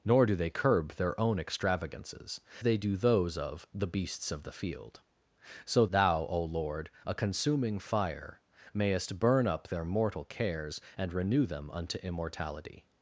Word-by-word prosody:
Nor 125 +4 +8
do 105 -3 +2
they 85 -2 -1
curb 80 -2 +3
their 90 +2 -1
own 110 -3 +3
extravagances 90 -3 -3 0.2
they 115 -2 +4
do 100 -1 0
those 95 -5 +3
of - - -6
"the 100 0 -2
beasts 90 0 -3
of 75 - -6
the - - -11
field," - - -8 0.6
so 120 -3 +5
thou, 90 -5 +5
O 85 -2 -1
Lord, 80 -2 -4 0.2
"a - - -2
consuming 110 +1 +1
fire," 95 -8 -3 0.3
mayest 95 -2 0
burn 120 +2 +5
up 80 -4 -2
their 85 -3 -4
mortal 105 +3 0
cares 75 -2 -4 0.2
and 95 -2 -3
renew 100 +11 +3
them 75 - -6
unto 85 +1 -4
immortality. 85 -3 -7
95 Hz, 155 wpm, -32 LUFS, 85-105 Hz, 0.6 s, Nor